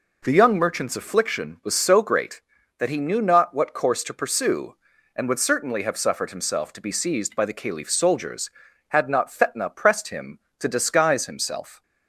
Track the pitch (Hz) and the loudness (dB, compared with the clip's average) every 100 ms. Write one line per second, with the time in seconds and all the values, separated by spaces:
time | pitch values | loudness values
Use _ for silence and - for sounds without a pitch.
0 | _ _ - 156 240 196 170 - 127 104 | _ _ 2 6 6 4 0 -2 -8 -8
1 | - 208 220 - 78 82 104 - - 196 | 0 0 0 -6 -8 -8 -6 -2 6 4
2 | 214 90 62 - _ _ _ _ 123 147 | 6 0 0 -14 _ _ _ _ -4 -2
3 | 143 220 196 175 - 131 - - 135 117 | -2 0 4 4 4 -2 -2 0 0 0
4 | - 117 131 - 240 76 64 _ _ _ | -4 -8 -4 -2 0 -2 -4 _ _ _
5 | _ - 123 127 - 285 147 113 104 - | _ -6 -2 -2 0 0 0 -4 -4 -2
6 | 113 90 90 95 - 85 76 - 104 - | -2 -2 -6 -6 -4 -4 -6 -8 -8 -4
7 | 175 135 98 - 107 - 113 80 76 - | -4 -2 -4 -2 -4 -4 -8 -8 -4 2
8 | 175 151 80 58 - _ - _ _ 151 | 2 2 -4 -10 -12 _ -20 _ _ -2
9 | 135 135 - - - 113 92 - 208 208 | 2 -2 -2 0 0 0 -6 2 2 2
10 | - 80 67 71 _ _ 139 120 - 165 | -6 -12 -12 -18 _ _ -4 -2 2 2
11 | 160 131 - 71 - - - - _ _ | 4 0 -2 -8 -8 -8 -10 -20 _ _